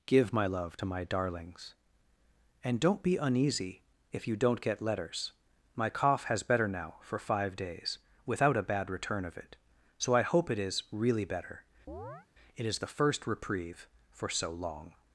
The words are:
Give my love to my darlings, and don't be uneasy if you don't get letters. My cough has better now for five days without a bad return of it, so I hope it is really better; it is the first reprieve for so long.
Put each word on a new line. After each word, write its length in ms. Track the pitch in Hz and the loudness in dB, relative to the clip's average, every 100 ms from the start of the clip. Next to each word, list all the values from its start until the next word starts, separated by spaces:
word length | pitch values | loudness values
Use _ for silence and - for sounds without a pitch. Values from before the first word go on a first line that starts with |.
Give 280 | - 131 110 | 6 6 6
my 140 | 113 98 | 4 2
love 300 | 92 87 - | 0 -4 -4
to 80 | |
my 180 | 98 92 | -4 -2
darlings, 720 | 87 95 92 85 85 85 - - _ _ _ _ _ _ _ _ | -2 0 0 -4 -10 -16 -20 -20 _ _ _ _ _ _ _ _
and 160 | 127 117 | -2 4
don't 240 | 160 202 | 4 4
be 140 | 180 180 | 2 2
uneasy 680 | 143 123 143 - 92 - _ _ _ | 2 4 2 0 -6 -8 _ _ _
if 160 | - - | -8 -4
you 80 | |
don't 260 | 107 123 120 | 2 2 2
get 200 | 117 104 | 0 -2
letters. 520 | 107 101 82 - - _ _ _ _ | -2 -2 -4 -8 -10 _ _ _ _
My 140 | - 110 | -4 -2
cough 340 | - 139 139 | 2 2 2
has 160 | - 110 | 0 -2
better 260 | - 120 107 | 2 2 2
now 280 | 95 80 - | -2 -8 -12
for 180 | - 107 | -8 -8
five 360 | - 104 101 | -2 0 0
days 440 | 95 92 82 - - _ _ | -4 -8 -6 -6 -8 _ _
without 320 | - 110 143 123 | -4 4 4 4
a 60 | |
bad 260 | 95 101 95 | 2 -2 -2
return 360 | 90 - 104 | -6 -4 -4
of 120 | 90 - | -4 -8
it, 200 | - - _ _ _ _ | -16 -20 _ _ _ _
so 180 | - | 2
I 60 | 123 | 4
hope 280 | 113 175 170 | 4 2 2
it 100 | 107 | -2
is 240 | 95 - - | -2 -4 -6
really 340 | 107 117 113 | 0 2 2
better; 400 | 95 90 - - _ _ - 349 466 679 - _ - - | 0 -4 -6 -16 _ _ -14 -10 -10 -12 -18 _ -18 -6
it 100 | 113 | -4
is 140 | - | -4
the 100 | 98 | -6
first 380 | - 147 - - | 0 0 2 -4
reprieve 600 | 107 - 98 85 87 - _ _ | -6 -2 -4 -4 -12 -20 _ _
for 180 | - 104 | -8 -4
so 220 | - 87 | -4 -4
long. 440 | 85 87 76 82 - _ | -4 -6 -6 -14 -20 _